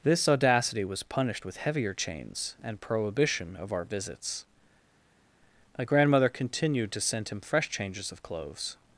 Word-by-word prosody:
This 165 +4 +5
audacity 125 -6 +5
was 95 +1 -4
punished 125 0 -2
with 95 0 -10
heavier 140 -10 -1
chains, - - -5
and 110 -3 -8
prohibition 105 - 0
of 95 +2 -8
our 90 -1 -2
visits. 100 +1 -6 1.3
My 125 - -2
grandmother 140 0 +6
continued 125 -2 -1
to 105 - -5
send 110 +1 +1
him 105 - -8
fresh 150 +10 +1
changes 100 -1 -5
of - - -16
clothes. - - -7
115 Hz, 145 wpm, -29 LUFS, 100-140 Hz, 1.3 s, grandmother